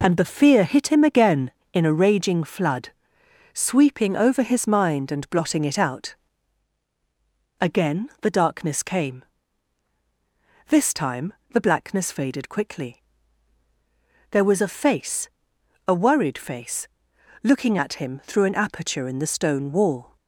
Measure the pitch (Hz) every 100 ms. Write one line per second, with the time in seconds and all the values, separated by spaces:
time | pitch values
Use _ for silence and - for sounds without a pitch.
0 | 190 175 175 - 285 254 180 285 - 302
1 | 302 254 220 147 127 _ _ 185 165 156
2 | 196 208 190 175 147 - 170 123 - _
3 | _ _ _ _ _ - - 247 285 -
4 | 202 190 233 262 233 240 - 208 180 143
5 | 135 143 - 175 165 165 147 170 160 127
6 | - - _ _ _ _ _ _ _ _
7 | _ _ _ _ _ _ 180 208 156 165
8 | 240 _ 214 190 165 - 165 139 - 185
9 | 139 127 _ _ _ _ _ _ _ _
10 | _ _ _ _ _ _ _ 302 - -
11 | 143 123 165 - _ 233 208 160 - 196
12 | 180 - 135 139 - - 208 - 127 -
13 | _ _ _ _ _ _ _ _ _ _
14 | _ _ _ 208 202 196 202 - 285 220
15 | - - - _ _ _ _ _ - 180
16 | 226 302 156 - - 123 117 - - _
17 | _ _ _ - 220 277 254 196 143 -
18 | 131 135 - 208 190 - 208 - 165 -
19 | 127 131 151 - 156 139 139 165 202 127
20 | - _